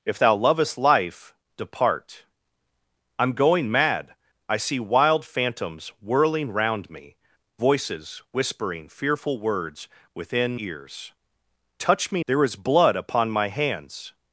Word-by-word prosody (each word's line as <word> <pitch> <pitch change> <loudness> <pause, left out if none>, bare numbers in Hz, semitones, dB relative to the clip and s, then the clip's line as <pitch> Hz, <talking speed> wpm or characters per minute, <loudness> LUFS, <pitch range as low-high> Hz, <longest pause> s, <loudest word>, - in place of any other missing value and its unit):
If - - -3
thou 110 - +6
lovest 150 +9 +2
life, 130 - +2 0.2
depart. - - -2 0.9
I'm 130 +1 +2
going 140 +2 +3
mad: - - +1 0.3
I - - +1
see 135 - -2
wild 150 +8 +4
phantoms 115 - -4
whirling 150 +6 +1
round 110 -4 -1
me, 70 - -19 0.4
voices 130 - -1
whispering 90 - -4
fearful 145 0 -3
words 95 -8 -4 0.3
within 120 0 -2
ears. 80 - -10 0.7
Touch - - +2
me 180 -3 -1
there 140 +3 +2
is 130 - -1
blood 135 - +4
upon 115 -2 -1
my 105 -1 0
hands! 105 - -5
120 Hz, 120 wpm, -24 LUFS, 100-140 Hz, 0.9 s, thou